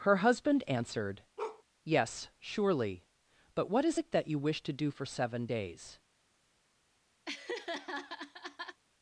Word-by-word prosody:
Her 200 0 +8
husband 250 +7 +6
answered, 115 -6 -2 0.6
"Yes, - - +2
surely; 120 - +1 0.5
but - - 0
what 255 +6 +6
is 330 0 +3
it 325 -1 -1
that - - +3
you 150 -2 0
wish 150 +2 0
to 160 - -3
do 150 +2 0
for 140 -1 -5
seven 120 -2 -2
days?" 110 -8 -5
145 Hz, 115 wpm, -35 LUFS, -, 0.6 s, Her